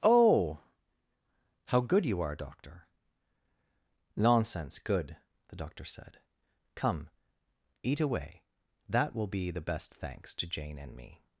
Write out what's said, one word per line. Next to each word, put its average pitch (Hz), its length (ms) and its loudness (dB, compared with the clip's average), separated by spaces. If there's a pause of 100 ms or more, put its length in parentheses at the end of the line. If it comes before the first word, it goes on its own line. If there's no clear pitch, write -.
"Oh! 180 560 6 (1040)
how 123 160 4
good 170 240 2
you 95 160 0
are, 76 140 -2
doctor!" 73 520 -12 (1300)
"Nonsense, 110 640 2
good!" 80 380 -2 (300)
the - 80 -16
doctor 87 300 -10
said; - 340 -12 (560)
"come, 80 340 -2 (760)
eat 143 160 0
away, 117 440 -2 (460)
that 123 260 0
will 107 120 -2
be 92 240 -2
the 82 100 -6
best 80 320 -6
thanks - 420 -12
to - 120 -6
Jane 76 300 -8
and 67 180 -12
me." 60 260 -18 (180)